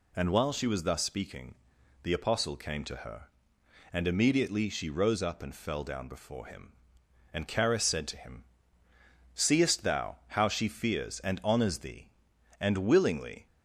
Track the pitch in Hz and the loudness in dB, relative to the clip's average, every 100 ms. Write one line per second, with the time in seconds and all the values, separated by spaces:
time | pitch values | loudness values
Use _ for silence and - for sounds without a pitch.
0 | _ - 87 101 139 139 123 101 82 82 | _ -2 4 4 4 0 0 0 0 0
1 | - 101 95 69 62 - _ _ _ _ | -2 -4 -6 -8 -14 -18 _ _ _ _
2 | 87 87 - 113 85 71 - 73 69 67 | 0 0 2 0 -2 -6 -6 -6 -6 -10
3 | 58 55 - _ _ _ _ - - 87 | -10 -12 -16 _ _ _ _ -20 -6 -2
4 | 87 90 123 135 117 104 107 - 80 73 | 0 4 4 4 0 0 -2 -4 -4 0
5 | 104 110 90 82 69 - - 76 69 67 | 2 2 -2 -4 -12 -10 -6 -6 -4 -8
6 | 64 64 - 65 57 50 50 - _ - | -10 -14 -12 -12 -12 -16 -18 -20 _ -20
7 | _ _ _ 85 78 - 113 113 - 82 | _ _ _ -8 -4 0 2 2 0 -2
8 | 73 - 62 62 - _ _ _ _ _ | -6 -12 -14 -16 -20 _ _ _ _ _
9 | - _ - - - 151 170 - 98 71 | -20 _ -18 -2 4 6 6 4 2 0
10 | 53 - _ - 107 - 110 - 117 82 | -2 -10 _ 2 2 2 -2 -2 0 0
11 | 57 - 95 92 104 120 110 82 65 57 | -2 -4 -4 -2 2 4 2 0 -8 -14
12 | - _ _ _ _ - 101 98 98 180 | -20 _ _ _ _ -2 0 2 6 6
13 | 151 78 60 - - _ | 6 -2 -8 -14 -20 _